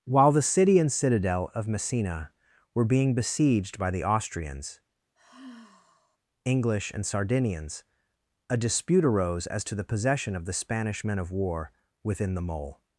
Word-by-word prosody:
While 135 +3 +7
the 150 +1 +4
city 190 +6 +6
and 155 -4 +2
citadel 100 -10 +1
of 115 -2 -5
Messina 100 - -3 0.4
were 120 0 +2
being 130 +2 +3
besieged 120 -4 +1
by 95 -2 -2
the 90 -1 -4
Austrians, 85 -9 -3 1.6
English, 120 -5 0
and 105 -2 -6
Sardinians, 100 - -2 0.7
a 125 - +1
dispute 165 +10 +3
arose 90 -8 +1
as 105 0 -5
to 110 - -5
the 105 - -4
possession 120 -1 -1
of 85 -2 -7
the 95 - -6
Spanish 110 +1 -3
men 105 -2 -2
of 90 -1 -6
war 90 -4 -4 0.3
within 105 -3 -3
the 90 - -5
mole. 75 -5 -8
105 Hz, 150 wpm, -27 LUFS, 90-125 Hz, 1.6 s, While